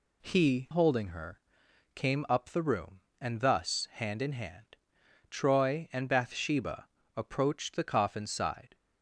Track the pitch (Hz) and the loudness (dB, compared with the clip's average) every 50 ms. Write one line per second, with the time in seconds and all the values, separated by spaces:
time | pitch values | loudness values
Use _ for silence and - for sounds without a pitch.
0 | _ _ _ _ - - - 190 165 139 127 127 131 _ 151 175 170 160 131 113 | _ _ _ _ -14 0 2 4 4 4 2 0 -4 _ 2 4 4 4 4 2
1 | 104 87 82 85 78 85 92 _ _ _ _ _ _ _ _ _ _ _ _ - | -2 -4 -8 -10 -10 -12 -14 _ _ _ _ _ _ _ _ _ _ _ _ -4
2 | - 131 135 143 147 - 127 127 _ - - 175 165 151 120 90 78 85 95 - | -2 0 0 0 2 2 0 0 _ -2 -4 -2 0 0 0 0 -2 -10 -16 -20
3 | _ _ _ _ - 120 117 110 123 135 117 85 - - - - - - - - | _ _ _ _ -6 -6 -4 0 2 2 2 2 0 -4 -4 -4 -6 -8 -6 -6
4 | 120 104 104 110 131 147 139 123 110 80 85 - - _ - _ _ _ _ _ | -4 -4 -2 -4 -4 -4 -4 -6 -8 -10 -12 -16 -20 _ -20 _ _ _ _ _
5 | _ _ _ _ _ _ - - - 139 135 135 135 131 143 160 165 - - 127 | _ _ _ _ _ _ -8 0 2 4 4 4 4 2 0 -4 -6 -6 -6 -6
6 | 135 127 135 127 123 - - - - - 151 135 101 87 - - - _ _ _ | -2 2 2 0 0 0 -6 -6 -2 0 0 0 0 -2 -6 -8 -12 _ _ _
7 | _ _ _ 127 - _ - - 135 143 147 - - - - - 160 - - 117 | _ _ _ -8 -8 _ -2 0 0 0 0 -2 -8 -6 -6 -6 -6 0 2 2
8 | 104 101 - 107 104 - - - 101 80 - - - _ _ _ _ _ _ _ | 2 2 -2 -6 -8 -6 -4 -2 -2 -4 -4 -6 -14 _ _ _ _ _ _ _